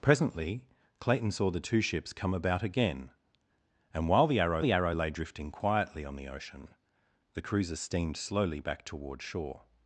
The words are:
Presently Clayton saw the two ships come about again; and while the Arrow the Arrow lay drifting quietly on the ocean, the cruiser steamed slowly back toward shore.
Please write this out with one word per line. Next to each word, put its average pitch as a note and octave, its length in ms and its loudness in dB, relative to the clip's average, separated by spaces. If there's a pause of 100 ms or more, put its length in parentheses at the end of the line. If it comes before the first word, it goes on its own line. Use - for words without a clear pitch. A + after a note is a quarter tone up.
Presently B2+ 640 2 (320)
Clayton A#2 300 2
saw F#2+ 220 2
the F2 80 -2
two A2+ 220 2
ships - 300 -4
come F#2+ 220 -2
about F2+ 300 0
again; F2+ 480 -2 (840)
and D#2+ 160 0
while A2+ 160 8
the C#3+ 140 2
Arrow E2+ 240 2
the G#2+ 140 2
Arrow F2+ 220 2
lay D#2+ 160 0
drifting D2+ 420 -8
quietly G2+ 540 -2
on C#2 100 -10
the C#2 120 -10
ocean, C#2 420 -14 (640)
the G2 80 -6
cruiser F#2 340 0
steamed E2 400 -2
slowly F2+ 460 -2
back - 240 -6
toward C#2+ 360 -10
shore. C#2+ 420 -8 (220)